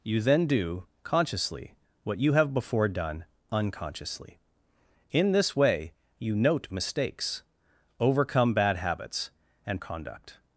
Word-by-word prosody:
You 110 +1 0
then 145 +8 +5
do 90 - -1 0.2
consciously - - -1 0.3
what - - -4
you 145 +3 +4
have 155 -2 +5
before 115 -4 +1
done 80 -4 -5 0.3
unconsciously. 105 -2 -5 0.7
In 180 +7 +4
this 200 0 +3
way 85 - +3 0.2
you 110 -2 -3
note 140 +7 +2
mistakes, 95 -2 -3 0.6
overcome 125 -1 +3
bad 100 -3 +3
habits 90 0 -4 0.4
and - - -4
conduct. 80 -2 -11
110 Hz, 120 wpm, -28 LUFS, 90-140 Hz, 0.7 s, then